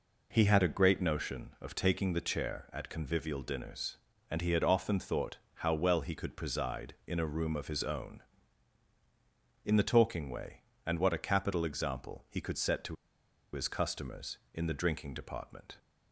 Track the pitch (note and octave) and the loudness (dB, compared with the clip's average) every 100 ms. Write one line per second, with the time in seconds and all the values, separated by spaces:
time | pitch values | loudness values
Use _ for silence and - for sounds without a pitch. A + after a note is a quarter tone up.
0 | _ _ _ A2+ G2+ G2+ F2+ - F#2+ G2 | _ _ _ 4 8 8 6 6 6 6
1 | E2+ D2+ - B1+ A1 - C#2 - F#2+ F#2 | 2 0 -2 -6 -10 -12 -10 0 2 2
2 | F#2+ E2+ - E2 A#1+ G1+ - C#2 C#2 D#2+ | 0 0 -2 -2 -2 -6 -8 -10 -6 -6
3 | C#2+ D#2+ D2+ C#2+ C2 C2+ A1 - - - | 0 0 0 -4 -4 -6 -6 -8 -10 -10
4 | _ _ _ E2+ F2 E2+ D#2 F#2 - G2 | _ _ _ -2 2 2 4 2 2 -2
5 | - D#2+ A#1+ - _ - D#2+ D#2+ F2+ E2+ | 0 -2 -2 -8 _ -4 0 2 4 2
6 | C#2 D#2 D2 - D2+ D2 B1+ A1+ A#1 - | 0 -6 -6 -6 -6 -2 -4 -4 -10 -16
7 | - E2+ D#2+ D#2 D#2+ D#2 D2 D2+ B1 D2 | -4 -2 0 0 0 -2 -2 -4 -2 -4
8 | G#1 G1+ - _ _ _ _ _ _ _ | -6 -14 -20 _ _ _ _ _ _ _
9 | _ _ _ _ _ _ G#2 G#2+ G2+ - | _ _ _ _ _ _ 2 4 6 6
10 | F#2 F2 C#2+ A#1 G1+ - _ _ - E2+ | 6 0 -6 -6 -8 -14 _ _ -2 2
11 | F#2 E2 - G2 G2 F2 E2 C#2 C#2+ C2 | 2 2 0 0 2 0 0 0 -2 -4
12 | - A1+ _ F#2 - E2 - D#2+ - E2 | -8 -14 _ -8 -4 -2 0 -2 -4 -12
13 | _ _ _ _ _ C#2 - - E2 - | _ _ _ _ _ -6 -6 -2 -2 -2
14 | C2+ G1+ - - _ - E2 D2 F2 D2+ | -8 -8 -12 -14 _ -4 -2 0 -2 -2
15 | C#2+ C#2 - A1 - G1+ - - _ _ | -6 -10 -8 -10 -10 -16 -18 -20 _ _
16 | _ | _